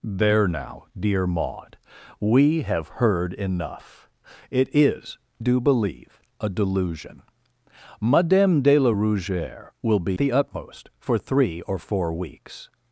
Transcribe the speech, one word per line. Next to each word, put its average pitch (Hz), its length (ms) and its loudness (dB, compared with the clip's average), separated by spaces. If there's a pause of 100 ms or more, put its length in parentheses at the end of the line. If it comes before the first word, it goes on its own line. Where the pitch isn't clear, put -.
'There 107 440 2
now, 76 380 -6 (140)
dear 95 280 0
Maud, 78 500 -6 (420)
we 143 440 2
have 90 240 -2
heard 90 460 0
enough; - 760 -8 (400)
it 127 240 0
is, 143 460 0 (180)
do 123 220 2
believe, 117 640 0 (180)
a 107 100 -4
delusion. 95 720 -2 (760)
Madame 170 640 4
de 139 160 4
la 131 140 4
Rougierre 98 840 -2 (100)
will 107 180 2
be 90 180 -2
the 139 160 0
utmost, - 560 -4 (100)
for 117 200 -2
three 101 440 0
or 95 140 -4
four 90 360 -2
weeks. - 560 -10 (240)